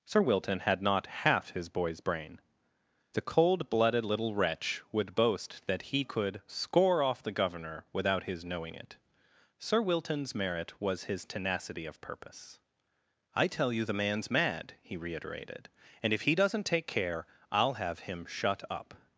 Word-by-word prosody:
Sir 215 - +5
Wilton 95 - +2
had 95 -2 +2
not 100 -1 +2
half - - +3
his 90 -2 -6
boy's 85 -2 -2
brain. 80 -2 -4 0.7
The - - 0
cold 165 -3 +4
blooded 115 +1 +4
little 105 +1 -1
wretch 100 - 0
would 105 -4 -1
boast 115 +1 +1
that 95 -1 -1
he 140 0 0
could 105 -4 -2
"score 180 -3 +4
off 130 -2 +1
the 110 - -5
governor 80 -4 -2
without 95 -1 +1
his 90 -3 -6
knowing 85 -2 -6
it." - - -15 0.6
Sir 220 +2 +2
Wilton's 160 - -1
merit 90 -4 -3
was 95 -3 -2
his 100 -3 -4
tenacity 95 -4 -3
of 75 - -11
purpose. - - -13 0.7
"I - - +4
tell 125 - 0
you 115 0 0
the 110 0 -2
man's 105 +1 -1
mad," - - +2
he - - -10
reiterated; 85 -2 -8 0.3
"and 110 -1 +2
if 110 - +1
he 150 - +5
doesn't 200 +2 +3
take 165 -1 +1
care 85 -2 -2 0.2
I'll - - +4
have 85 -2 -4
him 85 -4 -8
shut - - -1
up." - - -7
100 Hz, 165 wpm, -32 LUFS, 90-130 Hz, 0.7 s, Sir